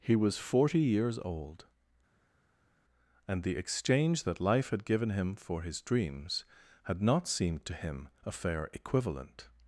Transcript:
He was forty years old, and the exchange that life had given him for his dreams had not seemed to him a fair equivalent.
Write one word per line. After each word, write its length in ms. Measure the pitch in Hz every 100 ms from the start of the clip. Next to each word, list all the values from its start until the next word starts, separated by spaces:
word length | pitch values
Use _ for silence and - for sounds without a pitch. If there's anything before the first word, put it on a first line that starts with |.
He 120 | -
was 240 | 113 107 -
forty 400 | - 123 147 165
years 400 | 147 104 120 110
old, 460 | 90 82 76 82 - _ _ _ _ _ _ _ _ _ _ _ _ _ _ _ -
and 160 | 92
the 140 | 90 87
exchange 680 | - - - 135 160 165
that 180 | - 82
life 280 | 92 123 131
had 140 | 104
given 280 | - 110 113
him 220 | 101 92
for 280 | 95 - 82
his 180 | 82 76
dreams 640 | - 120 85 69 80 - - - - -
had 180 | - 90
not 240 | 107 156 -
seemed 380 | - 90 80
to 100 | -
him 360 | 82 85 69 73 _ 101
a 60 |
fair 380 | - 90 80 78
equivalent. 760 | - - 131 117 69 65 - - _